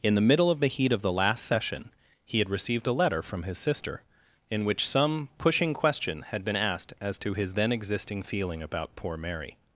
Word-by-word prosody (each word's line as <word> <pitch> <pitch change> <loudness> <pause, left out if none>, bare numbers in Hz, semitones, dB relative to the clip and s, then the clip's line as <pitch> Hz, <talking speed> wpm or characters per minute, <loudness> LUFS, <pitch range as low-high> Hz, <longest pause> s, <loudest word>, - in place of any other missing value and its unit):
In 105 0 +4
the 100 - +4
middle 150 +10 +6
of 165 -4 +1
the 140 - +5
heat 130 0 0
of 110 -4 +1
the 95 - +1
last 100 +5 +2
session - - -2 0.3
he 115 - 0
had 105 -2 +1
received 110 +5 0
a 125 - +3
letter 175 +5 +2
from 90 -4 -8
his 95 -1 -5
sister, 150 -2 -1 0.5
in 105 -1 -2
which 105 0 +4
some 150 +1 +3
pushing 165 -1 +2
question 140 - +1
had 105 -3 -6
been 105 +1 -1
asked 100 -4 -1
as 100 -1 -3
to 100 -2 -4
his 100 -3 -3
then 105 +4 +2
existing 105 -3 -2
feeling 90 -6 -5
about 75 - -7
poor 80 - -7
Mary. 80 -1 -8
105 Hz, 215 wpm, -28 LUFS, 95-135 Hz, 0.5 s, middle